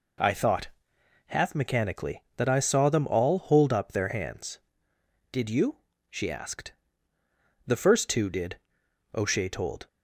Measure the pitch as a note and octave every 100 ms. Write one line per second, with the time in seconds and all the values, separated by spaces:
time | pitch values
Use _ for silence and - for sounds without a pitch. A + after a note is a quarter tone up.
0 | _ - G2+ G2+ A2+ F#2 - _ _ _
1 | _ _ _ D3 F3 D#3 C3 B2 G2 -
2 | D2 - _ - B2+ C3 - C#3 D3 D#3
3 | C#3+ A2+ C3 F#3 - D3+ C#3+ A2 - G2+
4 | F#2+ A#2 C#2 - - - _ _ _ _
5 | _ _ _ C3 A2 A#2 A#3+ - _ _
6 | _ - F#2 C#2+ - - - _ _ _
7 | _ _ _ _ _ _ - A#2+ F3 A#3
8 | - A#2+ G2+ F2+ F2 - _ _ _ _
9 | _ - G#2 - F#2+ - F2+ - - _